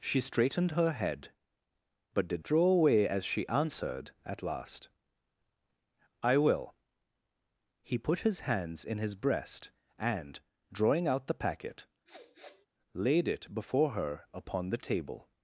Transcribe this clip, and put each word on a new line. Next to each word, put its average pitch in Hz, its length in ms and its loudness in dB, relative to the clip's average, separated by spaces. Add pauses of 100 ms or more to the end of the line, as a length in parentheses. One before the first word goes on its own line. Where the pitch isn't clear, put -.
She - 180 0
straightened 139 520 2
her 165 220 2
head, 82 360 -4 (840)
but 92 120 2
did 85 160 -4
draw 160 220 4
away 151 420 6
as 98 160 0
she - 240 -2
answered, 85 640 -2 (140)
at - 160 -8
last: - 480 -8 (1300)
"I 127 140 4
will." 95 360 2 (1080)
He 123 160 -2
put - 260 -2
his 208 160 0
hands 87 420 -4
in 107 140 -4
his 107 160 -4
breast, 101 560 -4 (260)
and, 87 440 -6 (340)
drawing 139 340 2
out 135 200 0
the - 120 -4
packet, - 460 -4 (1080)
laid 127 340 2
it 82 260 -6
before 131 380 0
her 76 400 -4
upon 92 380 -6
the 120 80 0
table. - 520 -6 (140)